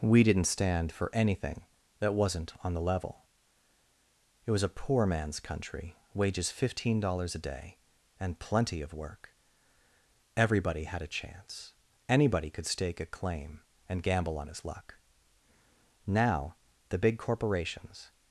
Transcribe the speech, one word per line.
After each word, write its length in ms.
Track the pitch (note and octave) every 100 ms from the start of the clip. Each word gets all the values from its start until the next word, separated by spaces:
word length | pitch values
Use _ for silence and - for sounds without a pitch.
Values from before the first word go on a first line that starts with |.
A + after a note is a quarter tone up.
We 220 | A2 A#2
didn't 220 | A2 F#2+
stand 460 | F2 - G2 E2+ E2
for 200 | - F2+
anything 480 | A2+ G#2+ F#2 C#2+ - - _ _ _
that 160 | G#2
wasn't 380 | G#2 G2+ F2 E2+ -
on 100 | F#2
the 80 | E2+
level. 440 | F2 F#2 - - _ _ _ _ _ _ _ _ _ _ _ _ -
It 40 |
was 120 | G#2
a 60 | G2
poor 360 | - - C3
man's 340 | G2+ D#2+ D2+ -
country 560 | - D#2 - - E2 - _
wages 340 | G2 G2+ F#2 F2
fifteen 500 | - B2+ - A#2 A2
dollars 360 | G2+ F2+ F2
a 40 | -
day 380 | D2 C2 E2+ - _ _ _ _
and 200 | F#2 E2
plenty 420 | - G#2+ A#2 E2+
of 140 | D2
work. 400 | D#2 D2+ - - _ _ _ _ _ _ _ _ _ _
Everybody 500 | - A2+ G#2 F2 D#2
had 180 | D#2 E2+
a 40 | D#2
chance. 680 | - - F2+ - - - _ _ _ -
Anybody 400 | C3+ C#3+ F2+ D#2
could 160 | -
stake 340 | E2 - F#2 E2+
a 60 |
claim 560 | E2+ - F#2 E2 D2 D#2 _ _ -
and 140 | F#2
gamble 380 | F#2+ F#2 E2 D#2
on 80 | D2
his 180 | D#2+
luck. 300 | E2+ D#2+ - - _ _ _ _ _ _ _ _ _ _ -
Now 480 | G2+ A#2+ E2 C#2+ - _ _ _
the 80 | F#2
big 220 | A2 A2+
corporations 920 | - A2+ A2 F#2 E2 - - - - _ _